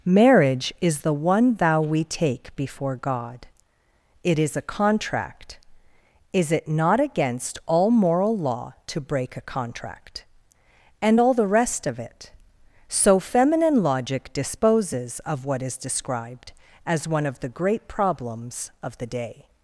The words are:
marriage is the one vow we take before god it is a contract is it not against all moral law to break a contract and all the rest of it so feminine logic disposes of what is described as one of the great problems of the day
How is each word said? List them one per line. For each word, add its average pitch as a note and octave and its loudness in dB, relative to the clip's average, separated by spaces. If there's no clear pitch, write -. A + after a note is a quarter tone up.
marriage F3+ 6
is D#3+ 0
the D#3+ 0
one G3 2
vow D#3+ 2
we D#3 0
take - -4
before C3+ -6
god A#2+ -8
it E3 2
is D#3 0
a C#3+ -2
contract - -4
is E3+ 0
it - -2
not D#3+ 2
against C#3+ -2
all F3+ 4
moral G3+ 2
law C3 -4
to - -6
break C3+ -4
a B2+ -10
contract - -10
and A3 6
all B3+ 4
the A3+ 2
rest A3+ 0
of B2 -4
it - -16
so F#3+ 4
feminine D4 2
logic C3 -2
disposes D3 -2
of C#3+ -6
what C3+ -4
is C3 -6
described B2 -8
as D#3+ -2
one D#3 -2
of C3+ -6
the C3+ -6
great F3+ -2
problems B2 -4
of B2+ -10
the B2 -8
day A#2+ -10